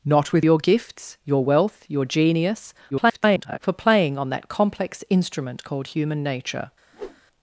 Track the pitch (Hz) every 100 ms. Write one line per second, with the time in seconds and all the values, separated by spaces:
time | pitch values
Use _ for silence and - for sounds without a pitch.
0 | 143 147 139 165 156 160 175 226 - -
1 | - - - 139 131 143 208 _ _ 143
2 | 131 156 160 165 175 220 - _ - 135
3 | 233 - 214 185 - - - 180 226 214
4 | 156 139 135 135 - - 208 - 185 -
5 | - 185 170 - 131 123 - 139 135 160
6 | 151 151 143 127 - 131 127 _ _ _
7 | 403 _ _ _